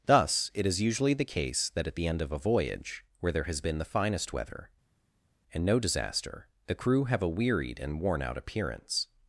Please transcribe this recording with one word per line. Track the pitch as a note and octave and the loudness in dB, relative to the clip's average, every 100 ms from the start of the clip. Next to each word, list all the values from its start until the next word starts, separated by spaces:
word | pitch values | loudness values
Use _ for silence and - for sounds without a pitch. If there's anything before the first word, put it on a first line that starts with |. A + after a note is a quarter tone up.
Thus | - C#3 D#2+ - - | 8 6 6 0 -2
it | - | 0
is | G2 F2+ | 0 2
usually | A2 A2 C3+ | 0 2 2
the | C#3 | 2
case | C#3+ - C2+ A#1+ - | -2 -2 -2 -2 -2
that | E2+ D#2 | -2 -4
at | |
the | E2 E2 | -2 0
end | D#2+ | 0
of | D2 | -2
a | D2 | -2
voyage, | G2+ A2+ C2+ G1+ - - _ _ | 2 2 0 -4 -8 -14 _ _
where | F2 | -2
there | D#2+ | 0
has | D#2+ D2+ | -2 -2
been | E2+ D#2 | -2 -2
the | |
finest | D2+ A2 G#2 G2 - | -2 0 0 -2 -4
weather, | B1+ - - - _ _ _ _ _ _ _ _ | -6 -6 -10 -16 _ _ _ _ _ _ _ _
and | E2 | -2
no | F2 B2 | 2 2
disaster, | G2 C#2+ G#1 - - - - _ | 2 -2 -2 -4 -6 -14 -18 _
the | - | -8
crew | F2+ B2 C3 | -2 2 2
have | C3 A2+ | 2 0
a | F2+ | 0
wearied | E2 B2 G2 B1 A#1+ | 0 2 2 -2 -6
and | C2+ D2+ | -4 -2
worn | F#2+ D2+ | 0 0
out | B1+ C2 | -2 -6
appearance. | - A2 D#2+ A1 - - - _ | -6 -4 -4 -6 -6 -6 -6 _